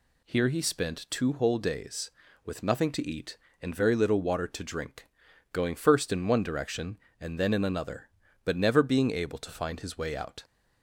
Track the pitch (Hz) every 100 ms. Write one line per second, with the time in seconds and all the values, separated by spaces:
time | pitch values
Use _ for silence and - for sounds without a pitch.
0 | _ _ _ 120 127 160 156 - 85 78
1 | - - 131 - 117 117 95 69 - -
2 | - _ _ _ - - 95 123 160 147
3 | - 78 - - _ _ 90 82 107 117
4 | 107 104 90 90 87 - 90 82 69 -
5 | - _ _ _ _ 90 87 85 - 143
6 | - 92 92 120 87 76 69 - 85 104
7 | _ _ 85 85 98 107 98 90 78 -
8 | - _ _ _ - 87 104 135 135 131
9 | 131 85 82 - - - 82 82 92 -
10 | 80 69 64 - - _ _ _